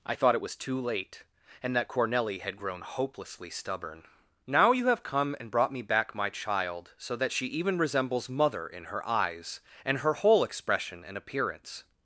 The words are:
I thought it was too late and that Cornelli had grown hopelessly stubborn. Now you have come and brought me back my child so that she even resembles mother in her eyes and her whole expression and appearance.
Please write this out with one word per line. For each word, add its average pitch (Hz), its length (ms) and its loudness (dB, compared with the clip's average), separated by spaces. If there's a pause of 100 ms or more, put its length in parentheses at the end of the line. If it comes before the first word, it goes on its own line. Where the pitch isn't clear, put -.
I 120 100 0
thought 120 200 6
it 110 60 0
was 92 140 -6
too 131 240 -4
late 117 460 -6 (360)
and 127 140 -2
that 120 120 2
Cornelli 113 540 2
had 98 160 -8
grown 92 240 -6
hopelessly 101 680 -6
stubborn. 80 540 -8 (440)
Now 165 240 6
you 247 160 2
have 247 160 2
come 143 360 0
and 113 120 -12
brought 120 200 4
me 131 100 -6
back 110 340 0
my 101 140 0
child 90 680 -4
so - 180 -6
that 123 160 0
she - 160 -2
even 175 300 -2
resembles 131 520 0
mother 127 380 0
in 87 180 -12
her 98 220 -6
eyes 90 540 -2 (240)
and 135 140 0
her 151 160 2
whole 208 280 6
expression 92 640 -2
and 95 120 -10
appearance. - 680 -6 (220)